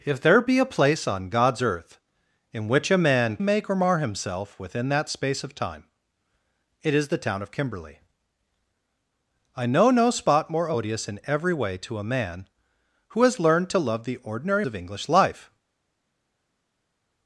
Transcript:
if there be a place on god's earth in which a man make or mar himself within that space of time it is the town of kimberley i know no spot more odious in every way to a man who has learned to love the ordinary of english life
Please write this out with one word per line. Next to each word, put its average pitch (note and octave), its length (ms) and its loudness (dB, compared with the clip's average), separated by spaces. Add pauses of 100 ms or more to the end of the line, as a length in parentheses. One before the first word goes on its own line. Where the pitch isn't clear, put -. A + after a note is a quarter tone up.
if C#3+ 160 -4
there F#3+ 220 6
be B3+ 160 0
a C4 80 4
place D#3 420 2
on F#2+ 220 -4
god's A#2+ 320 2
earth G2 380 -4 (520)
in A2 160 -6
which C#3 220 2
a F#3+ 80 4
man B2+ 420 2
make G3+ 300 -2
or G3 60 0
mar F3+ 240 2
himself G2+ 600 -6
within A#2+ 300 -6
that D3 180 -2
space - 360 -6
of C#3 100 -14
time D#2+ 320 -8 (960)
it D#3 120 0
is D3 140 2
the F3 100 -2
town G2+ 240 -4
of G2+ 100 -14
kimberley F#2+ 480 -8 (1600)
i B2 100 -4
know E3 240 4
no B3 200 4
spot D#3 400 0
more E3 200 -4
odious A2 380 -4
in G2+ 180 -10
every D#3 280 -2
way G2+ 240 -4
to A2 200 -10
a G2+ 60 -8
man G2+ 460 -6 (600)
who A#3 140 2
has B3 160 2
learned E3+ 300 2
to G3 100 0
love A2+ 240 -2
the B2+ 140 -6
ordinary F3+ 480 -4
of A2+ 100 -6
english F#2 320 -10
life D#3+ 440 2 (1700)